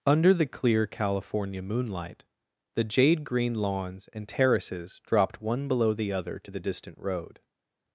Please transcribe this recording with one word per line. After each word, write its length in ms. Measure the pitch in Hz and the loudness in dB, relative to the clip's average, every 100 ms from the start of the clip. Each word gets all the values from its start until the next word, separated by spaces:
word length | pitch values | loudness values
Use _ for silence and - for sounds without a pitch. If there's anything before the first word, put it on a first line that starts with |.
| - | 4
Under 260 | 156 175 | 6 6
the 140 | 185 143 | 4 0
clear 400 | - 123 110 107 | 2 2 2 0
California 720 | - 104 98 - 107 98 95 | -2 0 0 -2 -4 -4 -6
moonlight 640 | 95 113 123 92 87 - _ _ _ _ _ | -4 -4 -2 -6 -8 -14 _ _ _ _ _
the 100 | - | -4
jade 400 | 110 131 143 165 | 0 4 4 4
green 300 | 147 123 120 | -2 -2 -2
lawns 560 | 117 101 98 92 95 - | -2 -2 -2 -4 -10 -12
and 140 | 107 107 | -12 -8
terraces 720 | - 131 110 - 90 85 - | 0 2 2 0 -8 -10 -16
dropped 380 | _ 110 95 - | _ 2 2 -2
one 240 | 110 123 139 | -4 -4 -2
below 260 | 127 113 | 0 0
the 180 | 107 104 | 0 -2
other 280 | 95 87 87 | -4 -4 -10
to 120 | - | -8
the 100 | 95 | -6
distant 380 | 95 90 - - | -4 -6 -10 -8
road. 440 | 95 90 82 - _ _ _ _ _ | -4 -4 -6 -18 _ _ _ _ _